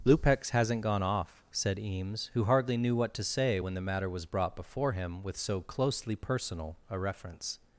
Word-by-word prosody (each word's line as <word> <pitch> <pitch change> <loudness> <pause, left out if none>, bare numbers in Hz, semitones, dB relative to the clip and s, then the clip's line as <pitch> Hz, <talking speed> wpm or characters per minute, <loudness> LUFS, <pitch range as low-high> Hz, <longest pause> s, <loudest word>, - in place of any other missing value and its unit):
"Lupex 140 +1 +6
hasn't 120 -2 +3
gone 105 -3 +1
off," 95 -3 -1
said 100 -1 +1
Eames, 100 +1 -4
who 115 -3 +2
hardly 130 0 +5
knew 120 0 +2
what 120 -1 +1
to 105 - -4
say 125 -1 +2
when 95 +1 -3
the 95 - -4
matter 95 0 -1
was 90 -2 -6
brought - - -1
before 140 -1 -2
him 90 0 -5
with 95 -2 -7
so 95 -3 -1
closely 130 -1 -1
personal 85 - -4
a 95 - -4
reference. 90 -2 -5
105 Hz, 195 wpm, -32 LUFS, 95-120 Hz, -, Lupex